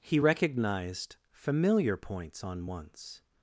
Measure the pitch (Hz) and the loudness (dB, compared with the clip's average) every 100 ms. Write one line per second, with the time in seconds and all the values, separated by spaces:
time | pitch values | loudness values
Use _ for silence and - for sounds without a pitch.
0 | - 151 151 165 165 127 110 95 90 92 | 2 4 4 4 0 2 0 0 -4 -8
1 | - - _ - - 147 180 220 135 95 | -12 -16 _ -8 -2 2 4 4 2 -2
2 | - 95 80 - 98 90 87 90 78 - | -4 -8 -8 -8 -8 -6 -6 -8 -10 -16
3 | - - _ _ | -18 -18 _ _